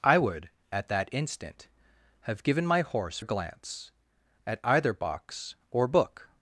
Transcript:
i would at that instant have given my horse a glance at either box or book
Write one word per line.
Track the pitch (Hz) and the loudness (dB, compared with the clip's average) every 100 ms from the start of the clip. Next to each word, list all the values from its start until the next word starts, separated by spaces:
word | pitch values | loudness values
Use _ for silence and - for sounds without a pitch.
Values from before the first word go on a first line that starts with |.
i | 135 175 | 6 4
would | 120 82 - _ _ | 4 -4 -14 _ _
at | 98 - | -8 -2
that | 98 98 | -2 -2
instant | 131 156 - 76 - - _ _ _ _ _ | -4 -6 -8 -12 -16 -20 _ _ _ _ _
have | - 107 | -8 -4
given | - 143 | 0 0
my | 170 170 | 2 0
horse | 165 120 90 - | 0 -4 -4 -8
a | - | -4
glance | 101 82 - - - - _ _ _ _ _ - | -4 -4 -10 -14 -14 -16 _ _ _ _ _ -8
at | 110 | -4
either | 120 143 143 | 2 4 2
box | 95 85 76 - - - - _ | -2 -4 -6 -10 -14 -14 -16 _
or | 120 123 | 0 4
book | 165 - - - _ | 4 2 -6 -20 _